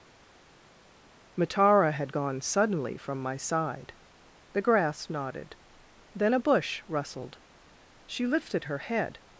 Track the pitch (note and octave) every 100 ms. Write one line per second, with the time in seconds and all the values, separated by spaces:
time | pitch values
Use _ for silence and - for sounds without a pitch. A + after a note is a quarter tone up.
0 | - - - - - - - - - -
1 | - - - - E3 G3+ G3+ G#3 D#3+ D3
2 | C#3 D3 C#3 C3+ - G3 A3 F3 A#2+ B2
3 | - C3+ C3 C3+ - E3 D#3 C3+ - -
4 | - - - - - G3+ G3+ A3 D#3 D3+
5 | - D3+ C3+ C#3+ - - - - - -
6 | - F#3+ G#3 B3+ D4+ A3+ - - - D3+
7 | C#3+ C3+ B2 - - - - - - -
8 | - - B3 D#4 - F#3 C#3+ C#3 - A3+
9 | D#3+ - -